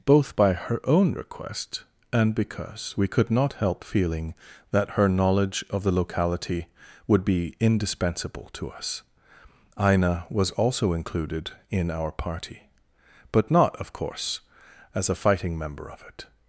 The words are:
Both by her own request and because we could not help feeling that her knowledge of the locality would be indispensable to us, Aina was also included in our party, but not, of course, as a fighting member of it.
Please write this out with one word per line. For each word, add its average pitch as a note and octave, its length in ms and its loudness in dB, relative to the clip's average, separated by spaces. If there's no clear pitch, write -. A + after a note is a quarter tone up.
Both C#3+ 300 4
by G2+ 180 6
her - 300 -4
own E3 300 4
request - 720 -10
and A2 240 2
because - 640 -6
we G2+ 100 2
could - 220 2
not B2+ 240 0
help F#2+ 300 -2
feeling D#2+ 500 -2
that G2+ 200 0
her G2+ 160 4
knowledge F#2+ 640 2
of G2 140 -2
the G2 80 2
locality F2 760 -2
would G2 200 4
be F2 340 0
indispensable G2+ 960 -2
to C2+ 160 -10
us, - 340 -12
Aina F#2 500 4
was G2 220 0
also A2 420 0
included D#2+ 580 -4
in E2+ 220 0
our D#2+ 200 -4
party, - 580 -10
but A2+ 200 2
not, D#3+ 240 4
of - 180 -12
course, - 480 -8
as F#2+ 140 -2
a F#2 60 0
fighting F#2 420 0
member D2+ 320 -10
of - 180 -18
it. - 180 -20